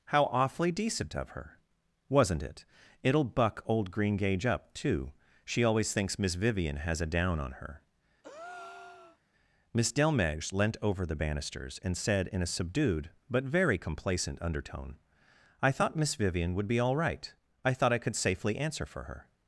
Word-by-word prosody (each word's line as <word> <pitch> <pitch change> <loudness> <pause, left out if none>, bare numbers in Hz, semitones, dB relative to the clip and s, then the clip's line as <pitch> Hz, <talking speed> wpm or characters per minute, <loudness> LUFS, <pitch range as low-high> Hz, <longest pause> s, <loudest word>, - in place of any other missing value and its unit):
"How 145 -1 +5
awfully 135 +7 +2
decent 215 +5 -2
of - - -5
her!" - - -14 0.5
"Wasn't - - +4
it? - - -11 0.4
It'll 145 +4 +5
buck 115 -3 +1
old 110 -4 0
Greengage 100 -2 +1
up, - - -1
too. 65 +1 -2 0.3
She 120 - +1
always 110 -2 +3
thinks 95 -4 0
Miss 95 -4 +1
Vivian 90 -7 0
has 80 +1 -3
a - - 0
down 85 +1 0
on 65 -2 -6
her." - - -14 1.9
Miss 115 0 +3
Delmege 100 - +2
leant 105 +3 +1
over 100 -4 0
the 80 - -4
banisters 75 0 -5
and 90 -1 -2
said 95 +1 +1
in 95 - -3
a 85 - -2
subdued 85 - -1 0.2
but 125 +2 +1
very 165 - +3
complacent 85 -2 -3
undertone: 80 -5 -7 0.6
"I 135 - +6
thought 135 - +1
Miss 155 -1 +1
Vivian 90 -5 0
would 100 0 -2
be 120 0 +2
all 125 +2 +2
right. 165 -1 -2 0.3
I 130 0 +4
thought 125 -1 +3
I 120 - +3
could 115 -5 -3
safely 105 +4 0
answer 150 +1 -3
for - - -12
her." - - -14
105 Hz, 165 wpm, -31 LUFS, 85-130 Hz, 1.9 s, I